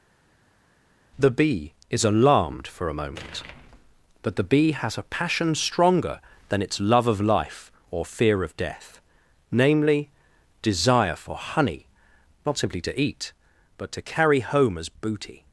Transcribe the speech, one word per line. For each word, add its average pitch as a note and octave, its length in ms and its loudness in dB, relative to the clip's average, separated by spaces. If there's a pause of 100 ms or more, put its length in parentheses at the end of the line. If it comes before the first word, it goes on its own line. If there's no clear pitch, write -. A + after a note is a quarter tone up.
(1160)
The C3+ 140 4
bee A#2 420 0 (180)
is A#2 120 -2
alarmed G#2 640 4
for - 220 -6
a D2+ 40 -4
moment, D2+ 500 -10 (800)
but A2 140 -4
the G#2+ 80 -2
bee D3 300 2
has B2 240 -6
a - 60 -8
passion E3 520 -4
stronger F3 640 2 (300)
than G2+ 120 0
its - 200 -6
love A#2 260 4
of G#2 140 0
life G2+ 500 -2 (180)
or E2 160 -6
fear G#2+ 380 2
of D#2+ 140 -8
death, - 420 -10 (500)
namely, D3 600 2 (520)
desire G2+ 540 2
for D#2+ 220 -12
honey, G2 500 -4 (580)
not C#3+ 140 -4
simply F#2+ 220 -4
to - 200 -6
eat, - 300 -4 (460)
but - 160 -12
to - 80 -10
carry D3+ 400 0
home B2 360 0
as E2 140 -10
booty. G#2 520 -8 (100)